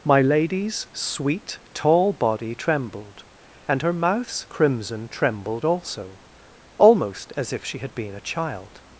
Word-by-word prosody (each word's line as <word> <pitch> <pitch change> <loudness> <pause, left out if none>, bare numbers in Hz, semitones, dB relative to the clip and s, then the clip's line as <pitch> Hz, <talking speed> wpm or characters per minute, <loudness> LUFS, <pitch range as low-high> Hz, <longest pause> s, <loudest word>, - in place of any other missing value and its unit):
My 140 -2 +6
lady's 165 +10 +1
sweet, 145 +5 -3
tall 170 +6 +4
body 115 - -2
trembled, 115 -9 -4 0.4
and 140 0 +1
her 170 +2 +1
mouth's 185 +8 -1
crimson 115 -6 -1
trembled 110 +3 -2
also, 155 - -3 0.6
almost 200 - +6
as - - -3
if - - -5
she - - -6
had - - -10
been 105 -4 -7
a 100 - -11
child. 130 - -6
140 Hz, 135 wpm, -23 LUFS, 110-170 Hz, 0.6 s, My